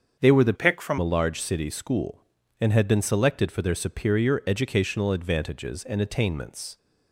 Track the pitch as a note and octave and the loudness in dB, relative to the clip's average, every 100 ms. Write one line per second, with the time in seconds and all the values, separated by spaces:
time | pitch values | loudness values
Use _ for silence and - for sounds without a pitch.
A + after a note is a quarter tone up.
0 | _ _ C3 C#3 A2+ G2+ E3+ F3+ - - | _ _ 6 6 4 4 0 0 -6 -2
1 | E2+ E2+ E2 D#2 - E2 D2+ - - A#2 | 0 2 0 -2 -6 -4 -4 -8 -4 -2
2 | - - _ _ _ _ A2+ A2 G2+ G#2 | -2 -8 _ _ _ _ 2 2 4 2
3 | - G#2 B2+ - F#2+ - F2+ E2+ F#2 - | 2 0 0 0 -4 -2 -2 -2 -4 -4
4 | G#2+ G#2 A#2+ C#3 - G2+ B2+ G#2 F#2+ - | -2 0 0 -2 -2 -4 0 0 0 -2
5 | G2+ F#2 F2 E2 D#2 C2 B1+ A#1+ - G#2 | -2 -2 0 -2 -2 -8 -10 -10 -6 -4
6 | G#2 - G#2 D#2 - - - - _ _ | -2 -2 -2 -4 -10 -14 -16 -18 _ _
7 | _ | _